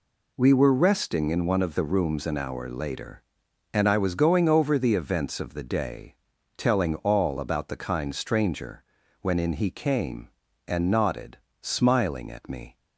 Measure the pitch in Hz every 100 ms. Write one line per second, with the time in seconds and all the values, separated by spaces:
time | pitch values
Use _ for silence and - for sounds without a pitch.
0 | _ _ _ - 131 131 139 131 180 202
1 | - 80 76 85 87 95 92 78 76 95
2 | 85 76 80 73 65 64 62 62 73 65
3 | 58 55 _ _ _ _ _ 107 101 104
4 | 98 90 151 180 165 156 143 143 120 98
5 | 71 87 69 - 65 73 64 80 65 55
6 | 53 _ _ _ _ - 127 101 85 78
7 | 101 104 85 67 65 78 - 73 - 85
8 | 73 67 - 113 101 73 60 53 _ _
9 | _ _ 95 87 85 76 101 - 143 131
10 | 76 58 60 _ _ _ - 87 87 110
11 | 104 57 57 - _ _ - - 123 127
12 | 92 65 57 58 - 64 57 _ _